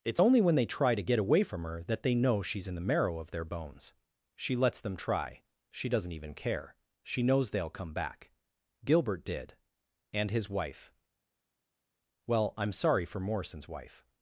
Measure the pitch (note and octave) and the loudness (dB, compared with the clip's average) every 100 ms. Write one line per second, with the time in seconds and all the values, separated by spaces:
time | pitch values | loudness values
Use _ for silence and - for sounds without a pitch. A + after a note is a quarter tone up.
0 | A#2 A2+ G#3 B3+ F#3 D3+ A#2 - C3 A2 | 0 4 6 8 6 4 2 2 2 2
1 | F#2 A#2 G2 E3 G#3+ E2+ E2 E2 E2 A2+ | 2 2 4 2 2 -4 -6 -8 -4 -2
2 | C3 A#2+ B2+ G#2 F#2+ G2+ F2+ F2 F#2 D#3+ | 2 4 4 2 0 -4 -4 -4 0 0
3 | G#2 E2 D#2+ E2 D#2+ E2+ D#2 C#2 - _ | 0 -2 -6 -8 -6 -6 -8 -12 -18 _
4 | _ _ _ - - B2 B2+ - G2+ F#2 | _ _ _ -10 -4 2 2 0 -6 -6
5 | - F#2 C#2 - _ _ _ - B2+ A#2 | -2 -2 -2 -10 _ _ _ -8 0 0
6 | F2 D#2+ D2+ D2 B2 E2+ - _ _ _ | -2 -8 -10 -6 -4 -4 -6 _ _ _
7 | - B2+ B2 C3+ B2+ G2+ D#2+ - E2+ E2+ | -6 0 2 2 2 -2 -4 -6 -8 -4
8 | D2+ - - _ _ _ _ _ A2 E3 | -6 -8 -20 _ _ _ _ _ 2 2
9 | A#2 F2+ - D2+ B1+ _ _ _ _ _ | 2 -4 -4 -6 -6 _ _ _ _ _
10 | _ G#2 G#2 A2+ F#2+ G2 D#2 - - _ | _ -4 0 -2 -2 -4 -4 -8 -20 _
11 | _ _ _ _ _ _ _ _ _ _ | _ _ _ _ _ _ _ _ _ _
12 | _ _ - A#2 G#2 - G#2 - E3 A#2 | _ _ -2 0 0 -2 -2 2 2 2
13 | E2+ F#2+ F#2+ G#2+ E2 D#2+ - D2+ A1+ - | 0 -4 -2 -4 -4 -10 -10 -12 -12 -20
14 | _ _ | _ _